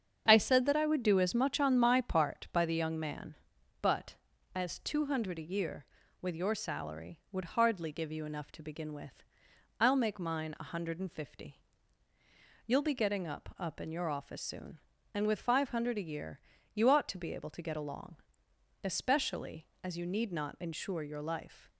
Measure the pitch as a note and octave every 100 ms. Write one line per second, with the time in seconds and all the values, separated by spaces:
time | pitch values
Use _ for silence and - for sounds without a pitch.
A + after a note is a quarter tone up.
0 | _ _ - A3 - C4 B3+ D4 D#4 D#4
1 | A3 F#3+ F3+ A#3 C4 - C#4 B3+ A#3+ B3+
2 | B3 E3 C#3+ - - F3 E3+ E3 D#3+ D#3+
3 | D#3 D3 - D3+ _ _ _ _ F#3+ C3+
4 | - - _ _ _ F#3 F3+ - - D4+
5 | C#4+ C4+ G3 E3 D#3+ G3 E3+ D3+ - _
6 | _ _ F3+ E3 F#3+ G#3+ - D3 D3+ D#3
7 | E3+ F3 _ F#3 F#3 - A#3 F#3 D#3+ D3+
8 | D#3 D#3 D3+ D3+ D3+ - D#3 D3 D3+ D3
9 | D3 - _ _ _ _ _ _ A#3+ C#4
10 | A3 G3+ E3+ D#3+ D#3 - - E3+ E3 E3
11 | F#3 - C#3+ - - - _ _ _ _
12 | _ _ _ _ - - - C4 D4 B3+
13 | G#3 G3+ E3+ - - - E3+ - E3 E3
14 | E3+ C#3+ - - - - - D3+ _ _
15 | _ G#3 G#3 G#3 - B3+ C#4 A#3 A#3+ G#3+
16 | E3 D3 D#3 D3+ _ _ _ - A#3 C#4+
17 | - F3 D#3+ - D#3 - D#3+ D#3 D3 D3+
18 | - - _ _ _ _ _ _ G3 -
19 | - C4 - - - D#3+ - _ F#3 E3
20 | F3 G3+ A3+ E3+ D3 - E3+ D#3 - F3
21 | D3 D3 D3+ E3 - - -